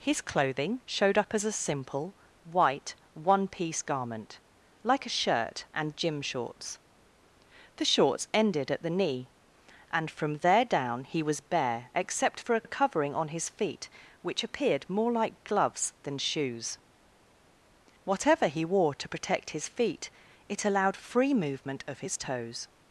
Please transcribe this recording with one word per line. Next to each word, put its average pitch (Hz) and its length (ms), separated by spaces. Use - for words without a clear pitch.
His 294 180
clothing 147 680
showed 202 320
up 202 120
as 208 140
a 220 60
simple, 143 640
white, 160 520
one 190 340
piece 165 360
garment, 117 560
like 262 240
a 233 100
shirt - 500
and 151 200
gym 151 280
shorts. - 560
The 320 100
shorts - 480
ended 190 380
at 139 100
the 165 80
knee, 156 420
and 160 180
from 151 280
there 190 280
down 131 380
he 160 180
was 151 180
bare 123 540
except - 460
for - 160
a 220 120
a - 120
covering 156 420
on 156 200
his 165 140
feet - 400
which - 240
appeared 208 440
more 220 220
like 226 320
gloves - 500
than 139 160
shoes. 123 600
Whatever 220 420
he 156 160
wore 165 320
to - 140
protect - 400
his - 180
feet, - 420
it - 180
allowed 196 300
free 269 380
movement 139 520
of 143 140
his - 180
toes. 120 520